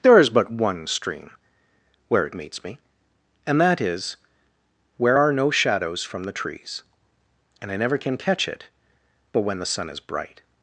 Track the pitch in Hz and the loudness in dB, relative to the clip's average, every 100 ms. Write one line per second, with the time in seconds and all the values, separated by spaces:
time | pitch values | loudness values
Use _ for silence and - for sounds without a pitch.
0 | 254 226 135 113 101 113 110 90 78 - | 10 8 8 4 2 -2 -2 -2 -6 -6
1 | - 76 73 - _ _ _ _ _ _ | -6 -10 -16 -20 _ _ _ _ _ _
2 | _ 110 73 - 76 - - 123 _ _ | _ 0 0 -6 -12 -12 -14 -16 _ _
3 | _ _ _ _ - 147 180 175 101 87 | _ _ _ _ -2 2 2 2 -2 -4
4 | - - _ _ _ _ _ _ _ - | -8 -14 _ _ _ _ _ _ _ -2
5 | 120 131 147 139 139 143 131 101 85 87 | 2 4 4 2 0 0 0 0 -2 -6
6 | - 95 95 - - - - - _ _ | -10 -8 -8 -8 -8 -10 -14 -16 _ _
7 | _ _ _ _ _ _ 101 98 120 139 | _ _ _ _ _ _ -10 -4 -2 -2
8 | 139 131 - 190 - - - _ _ _ | -4 -4 -2 -2 -4 -8 -16 _ _ _
9 | _ _ _ 120 101 95 90 - 82 71 | _ _ _ -2 -2 -4 -6 -6 -8 -12
10 | - 76 76 - _ _ | -10 -8 -8 -18 _ _